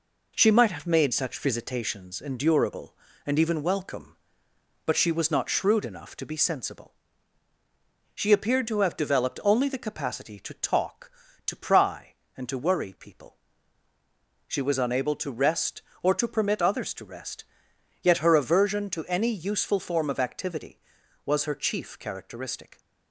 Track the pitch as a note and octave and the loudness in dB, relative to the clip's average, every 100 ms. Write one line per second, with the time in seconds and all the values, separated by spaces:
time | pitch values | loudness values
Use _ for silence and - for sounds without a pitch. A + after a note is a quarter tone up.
0 | _ _ _ - A3 G#3+ A3+ D#3 E3+ E3 | _ _ _ 4 6 6 4 0 2 4
1 | C#3 - C3 - C#3+ A#2 - B2+ A2+ G2+ | 4 0 -4 -2 -2 -2 -4 -4 -4 -8
2 | F#2 - C#3+ B2+ D3 D#3 A2+ F2+ D2+ _ | -10 -10 -8 0 4 4 2 -2 -12 _
3 | _ _ - C#3+ D#3+ E3 D3+ G3 F#3 F#2 | _ _ -2 2 2 0 0 -2 -4 -12
4 | D#2 _ _ _ _ _ _ _ - D#3+ | -12 _ _ _ _ _ _ _ -2 2
5 | F3 E3 D#3 C#3+ - - G3 A3 C3 F2+ | 2 0 2 0 0 0 2 2 0 -10
6 | - - B2 D3+ - D3 - G2+ - _ | -14 -12 -8 -2 -2 -2 -8 -10 -18 _
7 | _ _ _ _ _ _ _ _ _ _ | _ _ _ _ _ _ _ _ _ _
8 | _ - G3+ G3+ G3+ C4 A#3+ G#3+ F#3+ - | _ -4 4 4 4 0 0 0 0 0
9 | C3+ C3+ B2+ - G#3 A3+ C#4 C4 A3 - | 2 2 2 0 2 2 2 -2 -6 -4
10 | C3+ - - G#2 - - - D3+ D#2+ _ | -6 -6 -12 -12 -12 -8 0 0 0 _
11 | - _ - _ - - - F#3+ A2 D#2 | -20 _ -20 _ -10 -10 4 6 6 -2
12 | - _ _ - B2+ C3 D3 F3+ G2+ - | -16 _ _ -10 -6 -2 0 0 -2 -8
13 | G#2+ - - _ _ _ _ _ _ _ | -20 -20 -20 _ _ _ _ _ _ _
14 | _ _ _ _ _ - C3 C3 B2 B2 | _ _ _ _ _ -4 0 0 0 0
15 | C3+ D3 D3 A#2 C#3 E3 - - _ _ | -2 -4 -6 0 0 0 -6 -8 _ _
16 | F3+ F#3 A#3 - G3+ G#3 F3 G3+ D#3+ - | 0 2 0 0 0 2 0 0 -6 -10
17 | F#2 F2+ - - - _ _ _ _ _ | -12 -12 -12 -14 -18 _ _ _ _ _
18 | F3 F3 E3 D#3 B2+ F3 G3+ G#3 G3+ E3+ | 2 4 6 4 4 2 2 0 -4 -6
19 | - F3+ A#3 G#3 E3+ G#3 - G3 - E3+ | -2 0 0 -2 -4 -4 0 -2 0 0
20 | D3+ C3+ B2+ - F#3 E3 - - _ _ | 0 0 -2 -2 -6 -6 -10 -16 _ _
21 | _ _ - D3 D3+ C#3+ - G3+ - - | _ _ -2 -2 0 -4 -4 -4 -8 -10
22 | A2+ F#2+ - A#2 B2+ - - - _ _ | -8 -8 -10 -10 -8 -10 -14 -20 _ _
23 | _ | _